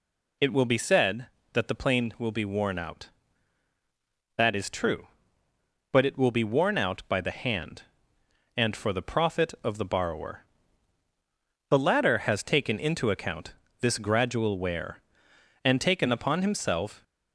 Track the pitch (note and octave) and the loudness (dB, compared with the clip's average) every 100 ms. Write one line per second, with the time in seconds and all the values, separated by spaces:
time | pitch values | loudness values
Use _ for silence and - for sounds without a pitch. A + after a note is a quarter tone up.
0 | _ _ _ _ C#3 C#3 A#2+ A#2 - F#3 | _ _ _ _ 0 2 2 0 4 4
1 | G#2 A2 C3 _ _ A#2+ - A#2 C#3 B2 | 4 -2 -12 _ _ -4 -2 -2 0 0
2 | A#2 - A2+ A2 G#2 G2+ G2+ F2+ E2 - | -2 -4 -6 -4 -2 -2 -2 -2 -8 -12
3 | - _ _ _ _ _ _ _ _ _ | -20 _ _ _ _ _ _ _ _ _
4 | _ _ _ - A2+ G2+ - - A3+ G2 | _ _ _ 2 2 2 -6 -4 -2 -2
5 | - _ _ _ _ _ _ _ _ C3+ | -8 _ _ _ _ _ _ _ _ 2
6 | C3+ C3+ B2+ A#2 G#2+ B2 F#3+ G3 F#2+ F#2 | 2 2 2 2 0 2 2 0 -2 -2
7 | - F#2+ F2 - C3 G2+ D2 - - _ | -2 -2 -2 -4 -4 -4 -6 -16 -20 _
8 | _ _ _ _ _ - A2+ - A2+ F#2 | _ _ _ _ _ 0 0 0 -2 -4
9 | - - E3 - D#3+ - B2 G#2+ F#2+ F#2+ | -2 0 0 0 -2 -2 -6 -4 -2 0
10 | F2 D#2 D#2 - _ _ _ _ _ _ | -2 -4 -10 -12 _ _ _ _ _ _
11 | _ _ _ _ _ _ _ C#3 D3 C4 | _ _ _ _ _ _ _ 2 4 2
12 | G#3+ A2+ - G#2 - D3+ - G#2 D3+ E3 | 2 2 0 -2 2 0 0 -2 -2 0
13 | A#2 F#2+ - D#2+ - - _ _ B2 A2+ | 0 -2 -4 -8 -12 -20 _ _ -2 0
14 | G#2 A2 B2 A#2 A2 F#2+ F2+ E2+ - - | 0 2 2 0 -2 -2 -2 -4 -6 -14
15 | _ _ _ _ _ _ C3+ C3 - F#3 | _ _ _ _ _ _ 0 2 2 2
16 | B2+ A#2+ - D#3+ F#3+ G#3 - E2+ G#2 - | 2 0 0 0 0 -2 -2 -2 -2 -8
17 | _ _ _ | _ _ _